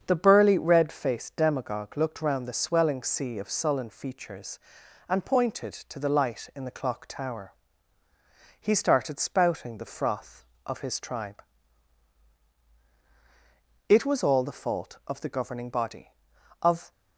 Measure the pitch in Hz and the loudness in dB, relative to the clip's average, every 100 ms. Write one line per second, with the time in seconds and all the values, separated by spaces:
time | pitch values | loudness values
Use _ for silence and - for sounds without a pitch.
0 | - 170 196 202 208 196 160 170 156 - | 0 4 8 8 8 4 6 6 4 -2
1 | 143 117 - - 156 143 - 107 104 - | -4 -4 -6 0 2 2 -4 -6 -6 -2
2 | 156 - 156 135 120 - - 170 160 131 | -2 -2 -2 -2 -4 -6 0 2 2 0
3 | - - 131 110 101 - 160 139 117 - | -4 -4 -4 -6 -6 -4 -2 -2 -4 -8
4 | 135 127 - 101 - - _ - - - | -10 -10 -14 -14 -14 -18 _ -20 -20 -20
5 | - 190 - 254 240 - 107 - - 139 | -4 -4 0 0 0 -2 -10 -10 -14 -6
6 | 143 147 131 113 - - 127 - 131 117 | 0 2 0 -4 -14 -10 -10 -4 -4 -4
7 | - - 131 113 98 _ _ _ _ _ | -10 -8 -8 -8 -12 _ _ _ _ _
8 | _ _ _ _ - _ - 208 - 135 | _ _ _ _ -20 _ -2 0 2 2
9 | - 143 - 190 175 160 123 110 101 - | 2 -8 -2 2 2 0 -10 -12 -12 -4
10 | 131 104 - - _ _ - 131 131 - | -2 -2 -8 -20 _ _ -10 -8 -6 -8
11 | - 123 104 101 _ _ _ _ _ _ | -8 -8 -8 -12 _ _ _ _ _ _
12 | _ _ _ _ _ _ _ _ _ _ | _ _ _ _ _ _ _ _ _ _
13 | _ _ _ _ _ _ _ _ _ 214 | _ _ _ _ _ _ _ _ _ 4
14 | 277 277 156 135 131 - 123 98 87 - | 6 0 2 2 0 -6 -6 -4 -8 -16
15 | - 139 151 131 120 123 120 120 113 - | -10 -8 -6 -6 -6 -8 -6 -4 -4 -8
16 | - _ _ _ _ - 170 170 - _ | -20 _ _ _ _ 0 2 2 -8 _
17 | _ | _